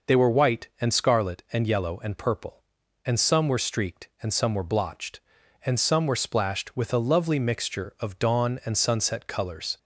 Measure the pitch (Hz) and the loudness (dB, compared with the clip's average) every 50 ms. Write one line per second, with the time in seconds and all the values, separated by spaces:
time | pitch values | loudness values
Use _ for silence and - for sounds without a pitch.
0 | _ - 135 127 127 120 113 135 147 131 117 - - _ _ _ 120 120 - - | _ 4 6 6 6 6 6 4 4 4 2 -2 -8 _ _ _ -2 0 0 2
1 | - 131 120 113 104 92 87 - _ _ - 117 117 110 107 101 90 85 87 - | 2 4 4 4 2 -2 -6 -8 _ _ -2 -2 0 2 0 0 0 -2 -6 -6
2 | - 107 98 - - 123 107 - - 85 - _ _ _ _ _ _ _ _ _ | -6 -8 -8 -2 -2 -2 -2 -2 -6 -14 -14 _ _ _ _ _ _ _ _ _
3 | _ - 120 110 - - 160 160 156 147 131 113 - - - 123 104 90 - _ | _ -2 0 0 2 2 2 2 2 2 0 0 -2 -2 -2 -2 -2 -4 -6 _
4 | - _ _ _ - 107 - - - 113 107 101 90 85 107 107 95 82 - _ | -20 _ _ _ -6 -4 -2 0 0 0 0 -2 -2 0 0 0 0 -2 -8 _
5 | - - - - _ _ _ _ _ _ _ _ - 131 127 113 - - 160 160 | -14 -14 -14 -18 _ _ _ _ _ _ _ _ -4 -2 -2 0 0 2 2 2
6 | 165 143 127 - - - - 113 101 95 98 - - - _ 123 117 - - 120 | 2 2 0 -2 -2 -2 0 0 0 0 -4 -6 -8 -8 _ -4 -2 0 0 0
7 | 117 123 156 175 170 165 156 139 123 117 113 - - - - 104 92 101 _ _ | 2 2 2 2 2 2 0 0 0 0 -2 -2 -6 -8 -6 -8 -8 -8 _ _
8 | 117 104 98 _ - 113 117 120 120 120 123 127 - 113 110 - - - 117 113 | -8 -8 -4 _ 0 2 2 2 0 0 -2 -4 -4 -4 -2 0 0 0 0 0
9 | - - 117 117 - - - - 98 90 82 80 - - - _ _ | 0 -2 -4 -6 -8 -8 -6 -4 -4 -4 -6 -10 -8 -8 -8 _ _